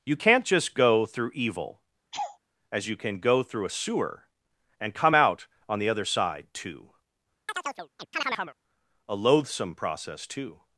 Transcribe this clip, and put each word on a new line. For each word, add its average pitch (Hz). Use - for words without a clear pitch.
You 147
can't 233
just -
go 113
through 120
evil, 98
as 107
you 110
can 101
go 123
through 110
a -
sewer, -
and 107
come 160
out 127
on 107
the 104
other 107
side 82
too. -
A 107
loathsome 113
process 78
too. 131